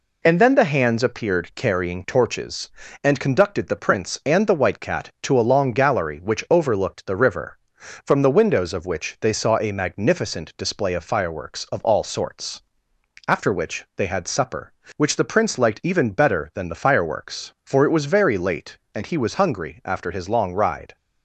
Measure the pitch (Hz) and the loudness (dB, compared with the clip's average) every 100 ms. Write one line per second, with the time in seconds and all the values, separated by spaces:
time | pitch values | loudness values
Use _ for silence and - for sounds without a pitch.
0 | _ _ 165 175 247 277 190 143 123 113 | _ _ 2 6 6 6 4 2 2 2
1 | 123 - 110 90 85 - 120 90 90 90 | 0 -2 -2 -2 -2 -4 -2 0 -2 -6
2 | 87 131 120 - 60 - - - - - | 0 2 2 -2 -8 -10 -14 -16 -20 -2
3 | 143 143 143 127 202 - 92 101 - 107 | 0 2 0 2 2 2 -2 -2 0 -2
4 | 87 - 131 175 220 170 113 87 - 80 | -4 -6 2 2 2 2 2 0 -6 -6
5 | - _ - 131 113 135 135 117 139 113 | -8 _ 0 2 4 2 2 2 2 2
6 | 80 76 92 110 - 170 143 101 92 - | -2 -6 -4 -4 2 2 2 0 -2 -4
7 | - 95 123 87 60 - _ _ - - | -8 0 0 0 -10 -16 _ _ -20 -20
8 | - 143 139 156 220 120 87 90 90 80 | 0 4 4 4 4 2 0 -6 -6 -6
9 | - - 113 107 117 110 107 98 90 - | -6 -2 -2 0 0 0 0 -4 -6 -2
10 | 113 180 107 95 78 - 95 - 98 87 | 0 0 -2 -8 -12 -8 -8 -4 -2 -2
11 | - 113 87 78 64 - - 107 - 101 | -2 -2 -2 -6 -12 -14 -10 -4 0 0
12 | - - - - - - _ _ _ _ | 0 -6 -6 -8 -12 -12 _ _ _ _
13 | _ - - 185 135 87 82 - - - | _ -8 -2 0 0 -2 -4 -8 -12 -6
14 | 95 92 87 - - 71 - _ - - | -4 -4 -4 -4 -2 -6 -12 _ -20 -4
15 | 151 - 151 - 226 - 117 104 165 180 | -2 0 0 2 0 2 0 0 -2 0
16 | 123 98 147 90 73 101 90 85 - 127 | 0 2 2 2 -4 -8 -8 -2 0 2
17 | 82 53 - - - _ - 135 139 160 | 0 -6 -10 -14 -14 _ -2 2 4 2
18 | 139 202 190 101 92 85 - - _ 110 | 2 2 2 0 -2 -4 -8 -20 _ -12
19 | 107 165 107 - 190 95 76 80 - 92 | -6 -4 -2 0 -2 -2 -8 -12 -6 -6
20 | 90 95 87 117 95 90 98 69 - _ | -4 -8 -2 -2 -2 0 -2 -2 -14 _
21 | _ _ | _ _